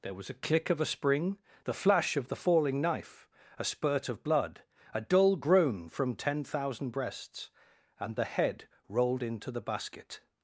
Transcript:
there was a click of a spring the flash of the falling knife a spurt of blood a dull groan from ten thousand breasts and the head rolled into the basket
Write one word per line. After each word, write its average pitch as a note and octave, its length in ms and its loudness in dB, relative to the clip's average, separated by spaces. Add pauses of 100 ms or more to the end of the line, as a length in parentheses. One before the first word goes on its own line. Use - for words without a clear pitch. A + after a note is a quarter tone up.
there F#2+ 140 -8
was F#2+ 160 -10
a - 100 -10
click D#3+ 300 0
of D3+ 100 0
a D3+ 40 2
spring D3+ 520 0 (280)
the - 80 -2
flash F#3+ 420 2
of C3 140 -2
the - 80 -4
falling D3 420 2
knife - 480 -4 (300)
a - 80 -6
spurt - 420 -2
of - 180 -6
blood B2 400 0 (300)
a A2+ 80 -2
dull F#3+ 360 4
groan C3+ 520 4
from B2+ 260 -2
ten D3 300 -2
thousand C#3 460 -4
breasts - 600 -8 (480)
and G#2+ 200 -6
the A#2 80 0
head - 400 -2 (240)
rolled B2 340 0
into A2+ 300 -6
the A#2 80 -4
basket - 600 -8 (220)